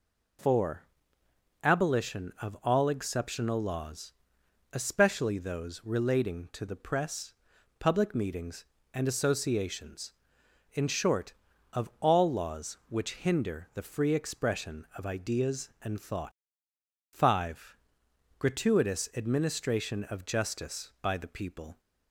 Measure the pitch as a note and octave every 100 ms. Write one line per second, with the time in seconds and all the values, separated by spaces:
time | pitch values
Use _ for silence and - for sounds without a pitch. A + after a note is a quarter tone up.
0 | _ _ _ _ C#3 B2 F2+ D2+ _ _
1 | _ _ _ _ _ _ D3 F3 F3+ B2
2 | - G#2 F2+ - G#2+ G2+ A#2 B2+ C#3+ C#3
3 | - B2+ A#2 - A#2 A2+ G#2 E2+ D#2 D#2+
4 | - _ _ _ _ _ _ B2+ - -
5 | G3 - A#2 G2+ F#2 F2 E2+ F2 A2+ A#2
6 | A#2+ C3 F#2+ E2+ F2 - G2 F#2+ - C#3
7 | D3+ - - _ _ _ _ _ E3 E3+
8 | G#3 B2 G2 F2 E2+ - - _ _ C3
9 | C3+ B2+ C#3+ C#3 - A2+ F#2 - D2+ D2
10 | - _ _ _ _ _ _ - C#3 -
11 | F#3+ A2 - _ _ _ _ B2+ A2 _
12 | D#3 E3+ F3+ A2+ E2 D#2 D#2 - _ A2+
13 | G#2+ - F3+ E3+ G2 D#2+ F2 - - -
14 | D3 D3+ - - A#2+ F#2+ - D#2 - -
15 | G2 F#2+ F#2 A#2+ C3 C3+ - _ A2 G#2
16 | - F#2+ D#2 _ _ _ _ _ _ _
17 | _ - C#3 G2 E2+ D#2+ - - _ _
18 | _ _ _ _ C3 C3 A3 G#3 G#2 F#2
19 | - - A2 C3+ D#3+ - - A2+ - G#2
20 | G2+ G2 F#2 A2+ G#2+ - - - - _
21 | G2 F#2+ E2+ - F#2+ - D#2 - _ _
22 | _